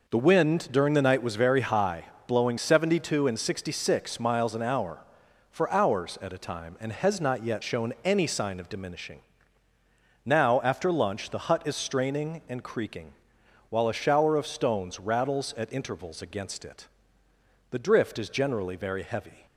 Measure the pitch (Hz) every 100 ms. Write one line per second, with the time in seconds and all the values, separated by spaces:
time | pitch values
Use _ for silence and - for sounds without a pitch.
0 | _ 113 139 190 151 165 - 127 143 147
1 | 131 131 120 104 123 135 110 110 98 82
2 | - - - 120 123 117 - 156 165 170
3 | - 151 139 113 - 160 - - - 139
4 | - - 117 117 117 113 117 131 92 101
5 | - _ _ _ _ - 160 190 196 101
6 | 82 - 95 92 - 85 82 87 110 107
7 | 190 202 147 123 113 107 - 123 113 -
8 | 180 202 156 - 104 92 90 101 92 87
9 | - 73 _ _ _ _ _ _ _ _
10 | _ _ 117 156 131 127 123 135 185 170
11 | 104 98 - 101 - 165 151 - - 135
12 | 131 147 151 165 - 127 - 127 104 92
13 | 78 - _ _ _ _ _ 113 117 110
14 | - 147 156 151 - - 135 104 90 95
15 | 95 120 131 139 135 117 110 131 120 92
16 | 87 80 87 101 95 - 82 - - _
17 | _ _ _ _ _ _ _ 127 147 214
18 | 127 - 104 - 139 117 92 92 98 95
19 | 82 110 85 - _